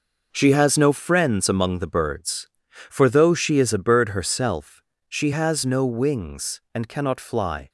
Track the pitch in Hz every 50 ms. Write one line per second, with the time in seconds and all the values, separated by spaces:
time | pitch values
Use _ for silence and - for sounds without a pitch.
0 | _ _ _ _ _ _ _ - 139 139 135 147 147 143 - 151 147 143 143 -
1 | - - 170 180 170 135 110 95 - - 98 95 92 92 92 87 87 78 - 87
2 | 80 73 69 - _ - - - - _ _ _ _ _ _ - - - - -
3 | 139 127 110 147 160 170 170 - - - 156 139 131 120 113 98 90 117 117 120
4 | 120 107 98 98 87 - - - 127 117 92 76 - - - _ _ _ _ _
5 | _ _ - - 151 147 143 156 160 160 160 143 - 127 131 131 135 127 117 113
6 | 131 147 147 113 87 73 71 69 - - - - _ _ _ 117 117 - - 147
7 | 143 135 127 - - - - 117 98 87 78 71 67 65